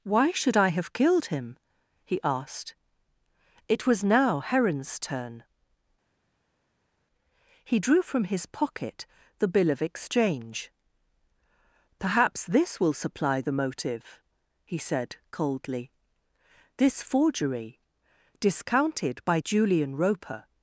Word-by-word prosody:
"Why 225 - +3
should 255 - +1
I 195 -2 +7
have 180 0 -4
killed 330 +6 +4
him?" 130 -6 -7 0.4
he 180 - -3
asked. 145 - -3 0.9
It 220 - 0
was 240 -6 +3
now 230 - +4
Heron's 180 - 0
turn. 120 -4 -6 2.2
He 235 -4 +1
drew 300 - +4
from 265 -9 -1
his 185 -1 -2
pocket 300 -1 -6 0.3
the 210 - +2
bill 185 -3 +3
of 140 - -2
exchange. 155 - -1 1.3
"Perhaps 210 +6 +2
this 260 - +2
will 170 -6 +3
supply 135 -2 -1
the 140 0 -3
motive," 130 -4 -5 0.4
he 170 - -6
said, 125 -4 -3 0.2
coldly; 130 -4 -5 0.8
"this 270 0 +3
forgery, 140 - 0 0.6
discounted 210 - +1
by 175 -2 +3
Julian 170 -6 +1
Roper." 185 +4 -2
180 Hz, 110 wpm, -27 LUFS, -, 2.2 s, I